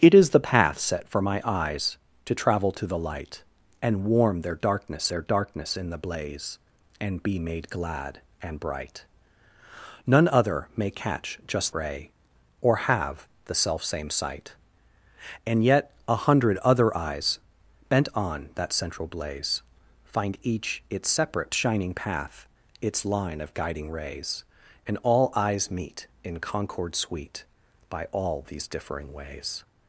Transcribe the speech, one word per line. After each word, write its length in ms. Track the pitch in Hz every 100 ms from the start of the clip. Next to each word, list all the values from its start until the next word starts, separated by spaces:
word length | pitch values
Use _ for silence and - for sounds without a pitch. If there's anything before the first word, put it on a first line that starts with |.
It 140 | 165
is 160 | 196 175
the 80 | 117
path 400 | - 123 80 -
set 280 | - - -
for 140 | 104
my 200 | 98 98
eyes 520 | 113 95 78 73 - - _ _
To 80 | -
travel 380 | - - 104 98
to 160 | - 95
the 100 | 87
light, 460 | 82 73 - - _ _ _ _
And 220 | 120 101
warm 360 | 101 117 113 90
their 140 | 87
darkness 560 | 82 104 101 - - -
their 140 | 87
darkness 560 | 78 101 101 78 78 95
in 140 | 90
the 80 | 82
blaze, 600 | 90 82 73 71 - - _ _ _ _
And 240 | 104 90
be 160 | 104 92
made 320 | 82 82 -
glad 480 | 92 85 76 69 - _ _
and 160 | 85 76
bright. 460 | 80 67 64 - - _ _ _ _ _ - - - - -
None 200 | 135 170
other 400 | 127 110 73 - -
may 140 | 101
catch 480 | - 110 76 - - -
just 240 | 104 -
ray, 380 | 82 76 71 80 _ _ _ _ _
Or 160 | 123 110
have 500 | - 117 69 67 - _ -
the 80 |
self 280 | 92 - 80
same 280 | - 80 76
sight. 420 | - 71 69 - - _ _ _ _ _ _ - - -
And 180 | 113
yet, 280 | 117 139 - _ -
a 100 | 113
hundred 420 | - 143 117 92
other 360 | 123 123 113
eyes, 440 | 85 82 71 - - _ _ _ _ _
Bent 200 | 131 143
on 360 | 110 95 73 69
that 180 | - 87
central 360 | - 85 - 80
blaze, 540 | 82 73 69 71 - _ _ _ _
Find 320 | _ 113 101 95
each 400 | 123 110 - - _
its 180 | 98 -
separate, 460 | - 156 90 76
shining 400 | - 123 110 90
path, 520 | 90 107 80 71 - - _ _ -
Its 240 | 113 - 101
line 340 | 101 92 78
of 140 | 76
guiding 360 | - 82 78 76
rays; 540 | 80 73 73 - - _ _ - - -
And 120 | 104
all 300 | 123 120 131
eyes 360 | 107 104 101 -
meet 360 | 90 78 - - _
in 160 | 92 82
concord 560 | - 104 101 - 87
sweet 500 | - - 85 71 - - _ _ _ _
By 200 | 82 85
all 320 | 101 92 73 73
these 200 | 76 -
differing 440 | 73 - 71 71
ways. 540 | 73 71 71 - - - _